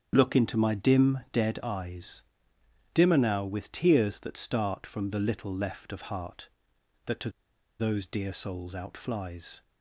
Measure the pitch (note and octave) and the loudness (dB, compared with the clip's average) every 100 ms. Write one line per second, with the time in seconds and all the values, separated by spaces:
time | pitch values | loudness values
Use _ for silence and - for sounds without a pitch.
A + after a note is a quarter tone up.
0 | _ B2 B2+ C3 A2+ A2+ A2 G#2+ C3 C3 | _ 4 6 4 2 2 2 2 4 6
1 | C3+ C3+ - A#2+ A2 A2+ A#2+ G2 F2+ F2+ | 4 2 -2 0 0 -2 -6 -6 -6 -10
2 | - - _ _ _ _ _ _ _ - | -10 -12 _ _ _ _ _ _ _ 4
3 | F3+ D#3+ A#2 G2+ G2 G#2 - - F3 D3 | 6 6 4 2 -2 -4 -6 0 4 6
4 | G#2 - - - - A#2+ G2+ F#2 - - | 4 -2 -10 -8 -4 0 0 -4 -8 -6
5 | G2 G2+ G#2 G#2+ G2+ F#2+ G2 - - G2 | -4 0 -2 -2 -6 -4 -4 -6 -12 -12
6 | - G2 F2 - - _ _ _ _ _ | -8 -8 -8 -14 -20 _ _ _ _ _
7 | - A2+ A2+ - _ _ _ _ A2+ G#2+ | -8 -6 -6 -10 _ _ _ _ -2 -2
8 | F#2+ G#2+ G2 F2+ G#2 F2+ F2+ F#2 F2+ - | -4 -4 -4 -6 -6 -8 -8 -10 -10 -10
9 | - A2 F#2 F2 - - _ _ | -6 -4 -6 -10 -12 -14 _ _